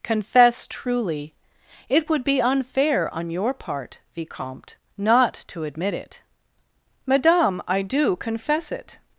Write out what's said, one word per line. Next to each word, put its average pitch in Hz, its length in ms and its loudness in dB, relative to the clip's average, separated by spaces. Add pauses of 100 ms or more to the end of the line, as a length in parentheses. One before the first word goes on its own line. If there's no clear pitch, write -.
Confess 240 640 4
truly; 180 680 -4 (540)
it 311 200 2
would 302 140 2
be 277 180 2
unfair 262 720 0
on 170 160 -4
your 190 240 -2
part, 143 460 -8 (160)
vicomte, 131 600 -10 (200)
not 226 500 2
to 160 180 -6
admit 165 280 -4
it." - 300 -10 (840)
"Madame, 269 640 2
I 196 140 0
do 240 340 0
confess 233 560 -4
it." - 280 -10 (180)